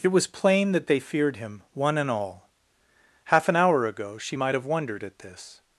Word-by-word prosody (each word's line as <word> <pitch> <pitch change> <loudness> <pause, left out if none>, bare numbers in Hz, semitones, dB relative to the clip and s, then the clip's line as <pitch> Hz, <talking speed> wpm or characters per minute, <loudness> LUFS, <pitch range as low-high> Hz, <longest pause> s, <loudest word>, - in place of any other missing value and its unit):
It 185 - +4
was 185 -2 +4
plain 195 0 +2
that 165 -4 -1
they 140 - +3
feared 145 +1 -2
him, 105 -3 -13
one 145 +2 0
and 145 -2 -1
all. 100 -6 -6 0.8
Half 160 0 +4
an - - +3
hour 175 -8 +4
ago 105 -1 -7
she 140 - -7
might 135 -1 -1
have 130 0 -3
wondered 145 -11 -4
at 95 - -15
this. - - -18
140 Hz, 210 wpm, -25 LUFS, 110-165 Hz, 0.8 s, It